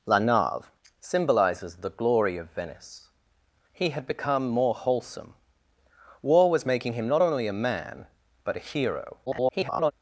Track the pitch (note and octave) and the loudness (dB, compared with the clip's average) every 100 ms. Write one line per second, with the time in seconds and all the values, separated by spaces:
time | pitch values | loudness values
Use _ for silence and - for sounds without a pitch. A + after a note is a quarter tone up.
0 | - G#2 A2+ A#2 C#2+ - - _ _ _ | 4 2 4 2 2 -4 -10 _ _ _
1 | - F3+ D#3 A2+ F#2 F2 F2+ E2+ F2 - | -4 -2 2 4 2 0 -10 -10 -12 -2
2 | A#2 A#2+ G2+ F2 E2 - E2+ - - - | 2 2 2 -2 -8 -10 -10 -12 -20 -20
3 | - _ _ _ _ _ _ _ F3+ C#3+ | -20 _ _ _ _ _ _ _ -4 -4
4 | C3 - C#3+ C#3 B2+ A#2 B2+ A2 B2+ B2 | -8 -6 -2 0 0 2 0 0 0 0
5 | - - - - _ _ _ _ _ _ | -2 -16 -16 -20 _ _ _ _ _ _
6 | - - C3+ E3 F3+ D#3+ C3 B2+ A#2+ A#2 | -20 -8 4 6 6 4 2 -2 -2 -4
7 | A2+ D3+ F3 C#3 A2 G2 B2 F#2+ - - | 0 2 2 2 -2 -2 -2 -4 -6 -14
8 | - _ _ _ - F2+ - D3+ A#2+ D#2 | -20 _ _ _ -8 -8 -6 -4 -2 -4
9 | - - - - B2+ - - - D#3 _ | -10 -12 -8 -2 0 0 -4 0 -2 _